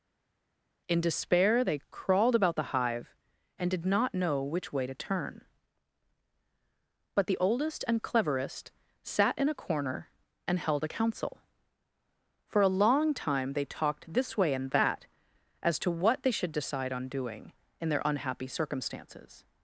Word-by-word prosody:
In 170 -1 +2
despair 185 +8 +4
they 150 - -1
crawled 210 +6 +3
about 180 -8 +3
the 155 - -3
hive, 120 -2 -1 0.4
and 180 0 -1
did 180 -2 -2
not 200 +5 +2
know 165 -7 +1
which 160 +5 -4
way 135 -2 0
to 135 - -7
turn. 190 +7 -4 1.7
But 200 -1 +2
the 190 - +2
oldest 245 +12 0
and 230 -1 +1
cleverest 145 - -1 0.3
sat - - +2
in 280 +1 +3
a 305 - -1
corner 145 - -3 0.4
and 180 0 +1
held 155 -3 0
a 155 - -1
council. 225 +7 -2 1.1
For 205 -2 +3
a 190 0 +4
long 280 +9 +5
time 135 - -1
they 145 0 -1
talked 150 +2 -2
this 250 +11 -1
way 175 -8 +4
and 130 0 -3
that - - +2 0.6
as 170 -2 +2
to 180 - +1
what 190 +9 +2
they 260 - +4
should 180 -7 -2
decide 135 -3 -2
on 130 +1 -5
doing 125 -5 -6 0.3
in 165 - -1
their 150 - +1
unhappy 135 -3 -2
circumstances. 135 -2 -6
170 Hz, 155 wpm, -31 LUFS, 140-200 Hz, 1.7 s, long